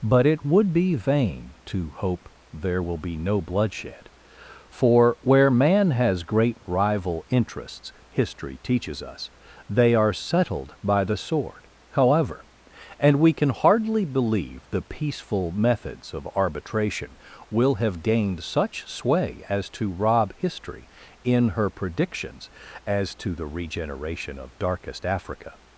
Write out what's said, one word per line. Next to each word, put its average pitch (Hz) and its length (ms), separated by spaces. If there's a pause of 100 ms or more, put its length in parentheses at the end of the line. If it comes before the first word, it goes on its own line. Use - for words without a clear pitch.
But 123 220
it 151 180
would 175 300
be 175 220
vain 107 600 (100)
to 85 260
hope 90 380 (220)
there 90 300
will 87 180
be 80 200
no 95 240
bloodshed, 92 680 (600)
for 120 520
where 135 300
man 165 400
has 110 320
great 110 420
rival 92 640
interests - 640 (180)
history 71 540
teaches 120 400
us - 260 (400)
they 120 260
are 107 180
settled 85 680
by 101 220
the 104 120
sword; - 500 (240)
however 135 540 (520)
and 143 220
we 160 140
can 151 160
hardly 214 560
believe 110 560 (100)
the 92 100
peaceful 101 680
methods 107 600
of 73 220
arbitration 98 840 (340)
will 123 240
have 95 260
gained 101 420
such - 440
sway 135 600
as 101 200
to 104 220
rob 107 460
history - 500 (360)
in 123 260
her 101 200
predictions - 800 (380)
as 101 280
to 90 200
the 78 120
regeneration 78 920
of" 65 200
darkest 90 460
Africa." - 540 (200)